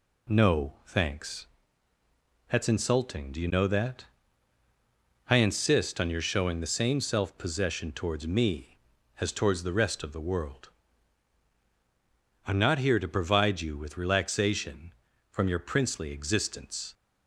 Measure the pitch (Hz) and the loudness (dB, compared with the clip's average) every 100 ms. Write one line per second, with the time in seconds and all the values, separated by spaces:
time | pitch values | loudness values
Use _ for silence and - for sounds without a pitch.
0 | _ _ - 107 104 78 69 - - 101 | _ _ 2 6 6 6 0 -10 -4 0
1 | 78 73 - - - _ _ _ _ _ | 0 -4 -12 -14 -16 _ _ _ _ _
2 | _ _ _ _ _ 120 - 107 - 123 | _ _ _ _ _ 0 2 0 2 0
3 | 123 78 69 71 85 90 95 101 120 127 | 0 -8 -8 -4 0 2 2 0 -2 -6
4 | - _ _ _ _ _ _ _ _ _ | -20 _ _ _ _ _ _ _ _ _
5 | _ _ - 127 107 - - 143 - - | _ _ 2 4 4 2 2 2 2 -2
6 | 87 82 - 104 90 85 82 - 117 143 | -2 -2 -2 0 0 -2 -4 -2 0 0
7 | - 110 95 - 90 80 92 - 85 - | 0 -2 -2 -6 -8 -2 -2 -2 -8 -6
8 | 87 78 80 101 117 76 - _ _ _ | -4 -4 -2 0 0 -2 -10 _ _ _
9 | _ - 92 - 107 87 90 95 104 - | _ -6 -6 0 0 0 -2 0 0 -2
10 | 78 78 80 90 73 67 - _ _ _ | -10 -8 -4 -2 -4 -10 -20 _ _ _
11 | _ _ _ _ _ _ _ _ _ _ | _ _ _ _ _ _ _ _ _ _
12 | _ _ _ _ - 101 113 151 135 113 | _ _ _ _ -2 2 4 4 2 2
13 | 85 98 85 101 104 90 82 73 76 - | 2 -2 4 4 4 0 -6 -8 -10 -4
14 | 90 95 - - 104 101 - 73 85 _ | 2 2 2 0 2 0 -6 -12 -20 _
15 | _ _ _ - 98 87 - 139 123 - | _ _ _ -2 0 0 0 0 0 -4
16 | 76 71 71 104 - - - - - _ | -8 -8 -2 -2 -2 -8 -12 -12 -12 _
17 | _ _ | _ _